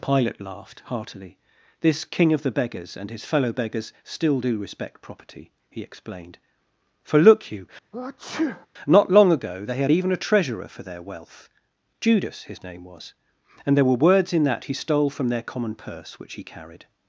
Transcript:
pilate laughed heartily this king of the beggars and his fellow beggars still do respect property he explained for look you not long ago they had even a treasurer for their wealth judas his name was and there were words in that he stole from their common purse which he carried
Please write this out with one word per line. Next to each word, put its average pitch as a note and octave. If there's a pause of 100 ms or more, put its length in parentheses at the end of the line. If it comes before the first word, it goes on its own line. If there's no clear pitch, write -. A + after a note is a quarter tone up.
pilate C3+
laughed G2
heartily G#2 (440)
this D#3
king D#3+
of D3
the C3+
beggars A2
and G2
his A2+
fellow B2+
beggars A2+ (100)
still C#3+
do A#2+
respect -
property - (180)
he A2+
explained F2+ (640)
for D3+
look G#3+
you F#2+ (1200)
not F3+
long G3
ago G2
they B2
had C#3
even F3+
a F3+
treasurer B2+
for -
their F2
wealth F2 (500)
judas G#3+
his -
name F2
was F2+ (520)
and C#3+
there C#3
were B2+
words F3+
in D#3
that C3
he C3+
stole D3
from C#3
their A#2+
common A2+
purse E2
which -
he G2
carried E2 (240)